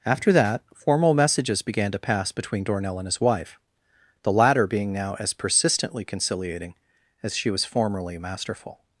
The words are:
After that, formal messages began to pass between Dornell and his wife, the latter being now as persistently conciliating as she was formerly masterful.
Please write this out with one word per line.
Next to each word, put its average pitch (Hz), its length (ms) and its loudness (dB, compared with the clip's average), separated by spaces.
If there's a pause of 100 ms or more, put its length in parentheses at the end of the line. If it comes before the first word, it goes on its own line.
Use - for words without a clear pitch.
After 131 260 2
that, 120 320 4 (100)
formal 156 400 2
messages 143 480 2
began 104 300 -2
to 98 80 -4
pass 98 320 -2
between 104 320 -6
Dornell 98 340 -2
and 95 80 -8
his 92 160 -4
wife, 113 380 0 (640)
the 104 80 2
latter 117 340 6
being 101 260 -2
now 98 280 -4
as 98 140 -4
persistently - 720 0
conciliating 90 720 -6 (480)
as 107 140 -6
she - 160 -2
was 95 140 -2
formerly 95 520 -2
masterful. - 640 -10 (180)